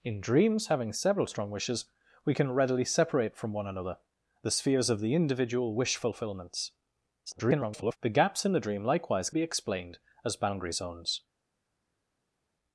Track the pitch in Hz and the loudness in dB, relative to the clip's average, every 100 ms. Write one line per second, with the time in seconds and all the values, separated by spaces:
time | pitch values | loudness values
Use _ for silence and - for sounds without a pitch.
0 | 123 104 95 131 220 214 - 151 113 - | -6 -6 4 6 6 2 0 -2 0 -2
1 | 185 202 127 - 104 104 - 117 - _ | 0 0 -2 -2 -4 -4 -2 -4 -6 _
2 | _ _ - 139 139 127 131 127 123 - | _ _ -2 2 2 2 2 2 2 2
3 | 160 143 107 - 113 104 101 95 90 - | 2 2 0 -2 -4 -4 -4 -6 -6 -8
4 | _ _ _ _ 110 - 143 135 117 107 | _ _ _ _ -2 0 2 4 4 2
5 | 110 156 156 127 120 123 120 107 123 - | 2 2 2 2 0 0 0 0 -2 0
6 | 120 - 110 95 87 - - _ _ _ | -2 -2 -6 -6 -8 -8 -8 _ _ _
7 | _ _ - - 110 143 113 107 107 - | _ _ -18 -2 2 2 0 -2 -4 -2
8 | 117 107 190 - 196 175 107 101 110 160 | 0 4 2 2 0 0 0 -2 0 0
9 | - 98 90 160 160 - - 95 87 - | 0 -2 0 -2 -2 -4 -4 -4 -6 -16
10 | _ _ 120 98 104 98 87 82 90 85 | _ _ -6 -2 -2 -2 -4 -4 -6 -6
11 | 85 98 _ _ _ _ _ _ _ _ | -8 -8 _ _ _ _ _ _ _ _
12 | _ _ _ _ _ _ _ | _ _ _ _ _ _ _